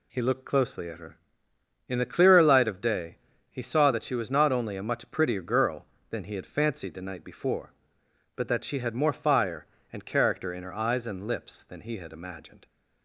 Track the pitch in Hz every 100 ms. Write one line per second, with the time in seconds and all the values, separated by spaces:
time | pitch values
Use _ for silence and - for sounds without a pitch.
0 | _ - 120 131 - 139 123 - 85 82
1 | 80 - _ _ _ _ _ _ - 123
2 | 123 - 185 185 156 135 113 98 113 101
3 | 85 - _ _ _ - 117 156 147 113
4 | - 123 110 139 151 127 113 98 107 120
5 | - - 151 101 87 123 113 76 - _
6 | _ 110 92 101 - - 151 143 95 92
7 | 95 92 85 - 135 98 67 _ _ _
8 | _ _ _ - 117 120 - 139 120 113
9 | 151 - 151 131 98 80 - _ _ 104
10 | - 139 120 101 92 90 92 104 113 123
11 | 113 95 104 107 - - _ 87 101 110
12 | 82 80 90 82 - - - _ _ _